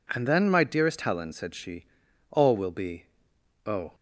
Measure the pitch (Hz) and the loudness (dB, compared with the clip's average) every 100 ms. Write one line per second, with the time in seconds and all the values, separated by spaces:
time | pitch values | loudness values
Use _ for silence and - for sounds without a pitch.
0 | - 123 123 165 202 180 156 156 160 - | -6 -2 2 2 4 4 4 2 0 0
1 | 120 90 80 - 90 - - 85 _ _ | -4 -2 -6 -8 -10 -10 -12 -12 _ _
2 | _ _ _ - 139 110 95 85 92 85 | _ _ _ 4 4 4 -2 -4 -8 -8
3 | _ _ _ _ _ _ - 101 80 _ | _ _ _ _ _ _ -6 -6 -6 _